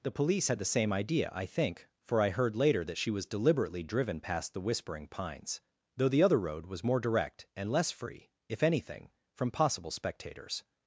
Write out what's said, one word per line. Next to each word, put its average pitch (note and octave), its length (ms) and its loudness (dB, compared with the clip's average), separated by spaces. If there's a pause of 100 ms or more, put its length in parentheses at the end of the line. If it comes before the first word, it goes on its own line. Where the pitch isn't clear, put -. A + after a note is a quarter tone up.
The C3+ 80 -2
police E3 380 2
had B2 120 2
the F#2+ 60 -4
same A2 280 2
idea, A2 400 0
I F#2+ 120 -4
think, A2 420 -2 (140)
for A2+ 200 2
I G2+ 80 4
heard A2 260 0
later A#2 300 4
that E2 120 -6
she - 140 -2
was G2 140 -2
deliberately G#2 580 0
driven G2+ 380 -2
past E2+ 340 -6
The G2 60 -4
Whispering F2 480 -4
Pines, - 520 -8 (360)
though C3 120 2
the C3+ 140 4
other F3 180 6
road D#2+ 280 -4
was F#2+ 160 -8
more B2 160 2
direct A2 560 0
and G2+ 160 -4
less E3 180 0
free, - 400 -12 (180)
if - 140 -2
anything, D3+ 480 0 (240)
from B2 160 -2
possible G2+ 400 0
spectators. - 760 -8 (240)